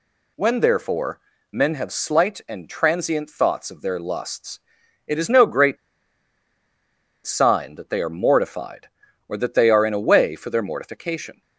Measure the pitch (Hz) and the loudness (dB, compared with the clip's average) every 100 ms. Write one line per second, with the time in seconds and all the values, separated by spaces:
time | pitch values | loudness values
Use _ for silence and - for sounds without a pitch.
0 | _ _ _ - 208 247 147 101 - 85 | _ _ _ -2 -2 2 2 2 0 -4
1 | 69 - _ _ _ 110 147 147 101 - | -4 -8 _ _ _ -2 -2 0 -6 -6
2 | - 156 196 - - 107 165 - 156 175 | 0 2 2 -4 -12 -12 -12 0 0 0
3 | 160 156 147 - 110 73 - 82 95 90 | -2 -4 -6 0 0 0 -10 -8 -6 -4
4 | 85 82 - - - - _ _ _ _ | -4 -6 -8 -12 -14 -18 _ _ _ _
5 | - 151 165 254 208 131 139 - _ _ | -6 -6 2 4 4 4 2 0 _ _
6 | _ _ _ _ _ _ _ _ _ _ | _ _ _ _ _ _ _ _ _ _
7 | _ _ - - 127 98 69 78 82 104 | _ _ -12 2 2 2 -2 -14 -6 -4
8 | 82 82 120 135 95 - 55 - - _ | -4 -2 2 2 0 -6 -12 -16 -20 _
9 | _ _ _ 104 120 - 117 107 107 104 | _ _ _ -4 0 4 6 6 2 0
10 | 117 196 92 78 - 117 98 73 - - | 4 4 4 -4 -4 -4 -4 -8 -10 -12
11 | 175 165 - - _ | -8 -8 -10 -18 _